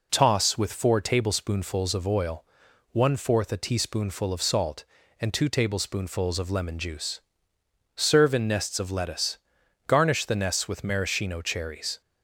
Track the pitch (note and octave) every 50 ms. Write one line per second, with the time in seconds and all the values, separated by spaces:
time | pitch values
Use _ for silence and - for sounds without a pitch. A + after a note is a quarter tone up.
0 | _ _ - - C#3 B2 G#2+ G2 - - - - G#2+ - - - - B2 A2+ A2
1 | - - B2 B2 A2 A2 F#2+ - _ - G2+ G2 F#2 - - F#2+ F#2 F2+ G2 F#2+
2 | F2 G2 G#2 G2+ F2 E2 E2 - _ _ _ _ _ _ _ _ _ _ _ A2+
3 | B2 C#3 C#3+ - - - A#2+ A2+ G2+ - A2 G2 - - B2 A2 - - - A2
4 | G#2 G2 - - G#2+ F#2+ F#2 F2+ - - - G#2+ F2+ D2+ D2 - - _ _ _
5 | _ _ _ _ A#2 A2 - - D3+ C#3+ - C#3+ A#2 G#2 G2+ F#2+ - - - G2
6 | F#2+ F2+ - G2+ F#2 F2+ E2+ F2+ F2+ F2+ G2 F#2+ F2+ E2+ E2 E2 E2+ F2 D#2 D2+
7 | - - - - _ _ _ _ _ _ _ _ _ _ _ _ _ _ _ -
8 | - - - D3+ D3+ C#3+ C3+ B2 A2 G#2+ G#2+ G2+ - - - - G2 F2+ F#2+ F#2+
9 | F2+ E2+ E2 - - - - _ _ _ _ _ _ _ _ _ _ - C3 C#3+
10 | D#3+ D#3+ C#3 - - - A2+ G2+ G2 F#2 - - - - G2 - - G2+ G2 G2
11 | F#2+ - - - G#2+ F#2 F2 E2+ E2+ - - F2+ E2 D#2+ D2+ - - - - -
12 | _ _ _ _